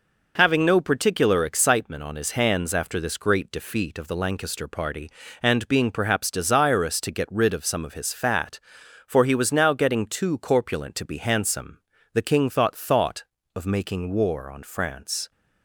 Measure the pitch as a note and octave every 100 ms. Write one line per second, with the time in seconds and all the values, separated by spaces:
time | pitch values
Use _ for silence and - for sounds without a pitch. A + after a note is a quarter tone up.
0 | _ _ _ - F3 D#3+ D#3+ F#3 - C#3
1 | A3 - A#2 F#2 D#2 - - A#2+ - D2+
2 | D2 D2+ D2 - A#2 F#2+ E2+ F2 D#2+ F#2
3 | D#2+ - G#2 G2 D#2+ D#2+ - A2+ E2+ -
4 | D#2 E2+ F#2 F#2+ F2 - D2+ - D#2 D2
5 | D2+ - - - A#2+ A#2+ - C3+ A#2+ -
6 | G#2 G2 - F#2 E2 B2+ D3 A2+ E2 -
7 | - E2 F2 G2+ A2+ F2+ - F2+ D2+ D#2+
8 | - - B2 G2+ - - _ - - -
9 | _ C3 B2+ B2+ A#2+ D3+ D#3 C#3 C3+ A#2+
10 | G#2 - F#3+ D3 - C3 - E2 C#2+ -
11 | - D2 A#2 A2 G2+ - C2+ D2 _ _
12 | _ A2+ - D3 C3+ - A#2 - - C3
13 | E2 - - _ _ - F2+ G2+ F#2 F#2
14 | F2+ G2+ G2+ D2+ C2+ C#2 C#2+ - E2+ C2+
15 | C#2 - - _ _ _